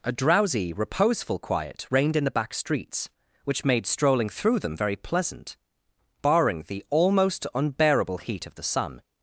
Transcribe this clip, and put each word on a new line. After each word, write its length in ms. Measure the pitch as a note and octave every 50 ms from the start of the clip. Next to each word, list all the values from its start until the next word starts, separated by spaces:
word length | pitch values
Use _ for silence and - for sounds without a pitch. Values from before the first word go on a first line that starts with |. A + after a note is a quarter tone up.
| -
A 80 | B2+
drowsy 600 | B2 - C3 D3 E3+ G3 G#3+ F#3 - A2+ F#2 E2+ D#2+
reposeful 640 | F#2+ G#2+ - - - G3 A3+ A#3+ - - - G2+
quiet 500 | F2 - - G2 E2 D#2 D2 - - - -
reigned 240 | B2+ C3 C#3+ D3+ D#3+
in 80 | D#3 C#3+
the 160 | C3+ - A#2
back 140 | A2+ - -
streets 560 | - - - D#3 A#2+ - _ - - - - _ _ _ _ _ _ _
which 220 | - C#3 - -
made 200 | C#3 B2+ A#2 F#2+
strolling 440 | - - - D3 C#3 C3+ B2 A2+ G#2
through 300 | - - - G#3+ B3 G#3
them 180 | - E2 D#2
very 180 | - G#2+ G#2 G2+
pleasant, 640 | - - - E3 F3+ F3 - - - - - - _ _ _ _ _ _ _ _ _ _ _ _ _
barring 420 | - C#3+ D#3 E3+ D3+ A2+ F2+ D#2+ D#2
the 220 | - G2+ G2 - _
almost 580 | C#3+ D#3 E3+ F#3+ G3+ G3 F#3+ G3 - - - - _
unbearable 680 | C3+ D3 D3+ C3+ - D#3 D#3 D3 A#2+ F#2+ D#2+ F#2 F2
heat 280 | - - G#2+ F2+ -
of 80 | E2+ _
the 80 | - E2
sun. 380 | - - C#3 A2 D#2 B1+ A#1+ _ _ _ _